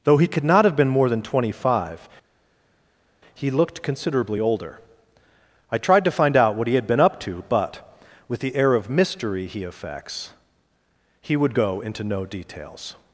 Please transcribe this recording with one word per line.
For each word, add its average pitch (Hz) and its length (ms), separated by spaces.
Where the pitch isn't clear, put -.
Though 147 140
he 165 100
could 160 160
not 185 220
have 180 100
been 139 140
more 131 200
than 113 120
twenty 120 300
five, 95 580
he 139 180
looked 151 320
considerably 120 560
older. 110 420
I 117 60
tried 190 260
to 175 80
find 143 240
out 110 180
what 113 140
he 123 80
had 117 100
been 117 140
up 180 220
to, 90 260
but, 101 320
with 120 120
the 131 140
air 135 200
of 110 160
mystery 113 580
he 98 160
affects, - 680
he - 160
would 143 200
go 101 260
into 110 240
no 98 220
details. 85 680